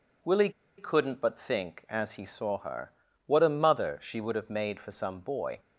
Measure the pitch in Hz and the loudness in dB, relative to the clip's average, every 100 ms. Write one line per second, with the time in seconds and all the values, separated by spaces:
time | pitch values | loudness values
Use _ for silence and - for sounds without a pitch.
0 | _ _ 156 196 202 - _ - - 156 | _ _ 0 2 2 0 _ -18 2 2
1 | 135 131 143 - - 113 90 - - 110 | 2 0 -2 -2 -2 -2 -2 -10 -6 -4
2 | 107 - 98 - 107 101 80 60 64 _ | -4 -6 -12 -6 -2 -2 -4 -8 -10 _
3 | _ _ - 151 160 147 160 135 87 73 | _ _ 2 6 6 6 4 4 0 -4
4 | - 117 110 107 101 107 104 98 - - | -8 -6 -2 -4 -2 -4 -2 -4 -10 -6
5 | 98 95 95 135 71 60 _ | -6 -4 -6 -4 -4 -8 _